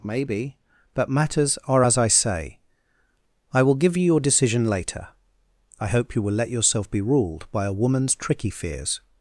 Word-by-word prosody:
"Maybe; 120 +3 -5 0.4
but - - -2
matters 145 0 +1
are 130 -2 +4
as 125 0 +5
I 115 -2 +2
say. 95 - +2 0.9
I 130 0 +4
will 140 +1 +4
give 180 +5 +1
you 180 - +1
your 165 -3 +4
decision 130 -4 +3
later." 100 -5 -4 0.7
"I - - -5
hope 120 0 -1
you 115 - -1
will 100 0 -2
let 115 +1 -2
yourself 110 -3 +1
be 105 - -2
ruled 100 - -2
by 100 -2 -3
a 100 - -3
woman's 130 +5 +1
tricky - - -4
fears. - - -6
120 Hz, 175 wpm, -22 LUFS, 105-135 Hz, 0.9 s, as